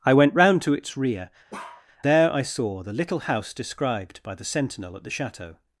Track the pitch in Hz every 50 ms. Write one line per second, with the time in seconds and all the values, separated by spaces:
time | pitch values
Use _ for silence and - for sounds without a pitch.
0 | _ 131 131 139 143 143 - 170 180 196 190 165 - 151 143 143 - - - 139
1 | 135 127 110 92 92 - _ _ _ _ - - - - - - _ _ _ _
2 | - 139 151 160 165 165 - 139 131 - - - 120 104 98 92 90 101 104 127
3 | 170 170 190 151 - - 131 110 101 - - - 120 - - - 147 127 117 104
4 | 95 - - - _ 107 95 - - - - 156 139 123 - - 95 90 87 98
5 | - 110 - - 139 113 - - 90 85 78 _ _ _ _ _